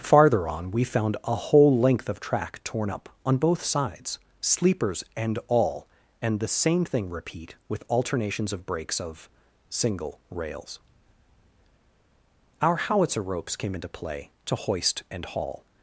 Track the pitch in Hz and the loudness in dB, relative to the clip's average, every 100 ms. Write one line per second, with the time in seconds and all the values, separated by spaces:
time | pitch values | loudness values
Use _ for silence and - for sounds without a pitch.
0 | - 151 151 110 82 78 92 110 123 120 | 8 8 8 6 0 -4 -4 -2 0 0
1 | 110 104 - 117 - 147 147 127 127 120 | 0 -2 -4 -4 6 8 8 6 4 2
2 | - 101 - 110 95 - - 117 104 92 | -2 -8 -4 -4 -4 -10 -8 -4 -4 -6
3 | - _ 131 131 160 170 - 147 127 80 | -12 _ 0 2 2 2 -2 -2 -4 -8
4 | - - _ _ - - 180 185 104 85 | -12 -12 _ _ -4 2 2 2 -2 -4
5 | - - 113 110 - 120 90 73 - _ | -10 -6 -2 -4 0 2 2 -2 -14 _
6 | _ _ 113 107 107 - 160 175 170 123 | _ _ -2 -2 -2 0 2 2 0 -2
7 | 95 85 - 85 80 - _ 104 - 117 | -4 -8 -10 -14 -14 -18 _ -8 0 -2
8 | 123 135 104 98 104 95 90 85 78 - | 0 -2 -2 -2 -4 -4 -6 -6 -6 -8
9 | 82 80 - _ _ _ _ - 120 98 | -8 -12 -20 _ _ _ _ -2 -2 -2
10 | 76 - _ 87 80 73 - - _ _ | -8 -10 _ -8 -8 -8 -12 -20 _ _
11 | _ _ _ _ _ _ _ _ _ _ | _ _ _ _ _ _ _ _ _ _
12 | _ _ _ _ _ _ 156 170 - 208 | _ _ _ _ _ _ 0 0 0 2
13 | 180 - 95 90 - - 104 92 85 - | 2 0 -4 -6 -6 -6 -6 -6 -8 -10
14 | 85 73 - _ - 131 - 92 - - | -8 -8 -10 _ -6 -4 -2 -2 -2 -4
15 | - 92 82 - 69 - _ _ | -10 -12 -8 -6 -6 -10 _ _